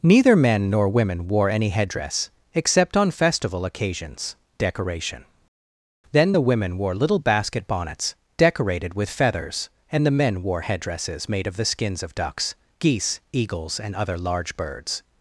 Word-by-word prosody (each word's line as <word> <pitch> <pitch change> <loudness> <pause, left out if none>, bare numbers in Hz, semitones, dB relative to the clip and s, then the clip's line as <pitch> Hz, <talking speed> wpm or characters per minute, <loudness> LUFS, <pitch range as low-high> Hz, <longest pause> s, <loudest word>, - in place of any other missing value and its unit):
Neither 240 +8 +9
men 110 - +4
nor 105 -2 +3
women 95 -6 0
wore 100 0 +3
any 110 +1 +1
headdress 100 -2 -2 0.2
except 180 +3 +4
on 200 -3 +4
festival 110 - +1
occasions 90 -4 -5 0.2
decoration; 90 -3 -4 0.9
then 155 +6 +5
the 180 -4 +5
women 110 -9 +1
wore 95 -2 -2
little 155 - +2
basket 105 - +1
bonnets 85 -3 -3 0.2
decorated 95 - +2
with 105 0 -3
feathers, - - -1 0.2
and 150 -1 +2
the 140 -1 +3
men 125 -11 +2
wore 90 -3 -3
headdresses 85 - -5
made 95 -1 -2
of 100 - -6
the 115 - -2
skins 100 -6 -1
of - - -10
ducks, - - -3 0.2
geese, - - +1
eagles, 90 - -3
and 105 -2 -8
other 95 -4 -3
large 90 -1 -4
birds. - - -6
105 Hz, 155 wpm, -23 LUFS, 90-140 Hz, 0.9 s, Neither